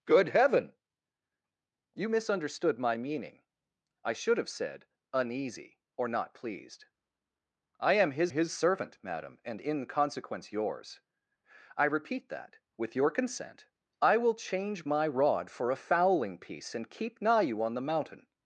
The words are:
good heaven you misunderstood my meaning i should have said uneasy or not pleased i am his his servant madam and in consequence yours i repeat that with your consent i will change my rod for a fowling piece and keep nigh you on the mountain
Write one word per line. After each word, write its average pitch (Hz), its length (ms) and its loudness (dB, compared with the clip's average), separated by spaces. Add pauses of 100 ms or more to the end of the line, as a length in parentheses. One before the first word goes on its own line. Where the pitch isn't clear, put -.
good 170 240 6
heaven 220 440 4 (1200)
you 214 160 -4
misunderstood 175 720 0
my 117 180 0
meaning 123 460 -8 (600)
i 117 100 -2
should 226 260 0
have - 100 -4
said 71 380 -8 (260)
uneasy 127 640 -6 (180)
or 123 120 -2
not 113 260 -4
pleased 95 520 -12 (960)
i 151 140 4
am 196 160 4
his 151 240 0
his 160 260 -2
servant - 500 0
madam 76 440 -8
and 107 160 -8
in 143 260 -4
consequence 135 640 -4
yours 101 480 -4 (800)
i 143 80 4
repeat 151 420 -4
that - 300 -12 (200)
with 113 200 -4
your 135 140 4
consent - 580 -6 (320)
i 185 160 6
will 233 180 2
change 196 500 -6
my 151 220 2
rod 127 420 2
for 123 220 -2
a 131 80 -2
fowling 170 600 2
piece - 340 -12
and - 160 -6
keep - 320 -8
nigh 220 220 4
you 113 180 -2
on 113 140 -2
the 127 120 -4
mountain 151 380 -4 (220)